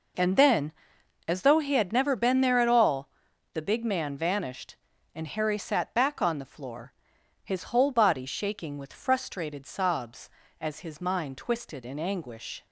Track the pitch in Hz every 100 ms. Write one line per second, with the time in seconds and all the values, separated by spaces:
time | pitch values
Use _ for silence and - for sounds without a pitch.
0 | _ - 180 190 285 185 147 _ _ _
1 | _ _ - 180 269 311 285 277 180 226
2 | 269 233 233 262 262 247 240 240 190 135
3 | 139 _ _ _ _ 160 151 226 226 185
4 | 147 139 165 202 143 123 - - _ _
5 | _ 165 156 214 214 208 - 196 - 226
6 | 269 - 185 151 135 - 135 117 117 _
7 | _ _ _ _ - 185 - 240 277 247
8 | 208 143 127 - 202 214 156 143 139 -
9 | - 262 - - 156 143 139 - 185 151
10 | 117 - - _ _ _ 156 - 170 151
11 | 180 185 147 135 - 233 - 139 117 143
12 | 175 196 123 113 - - _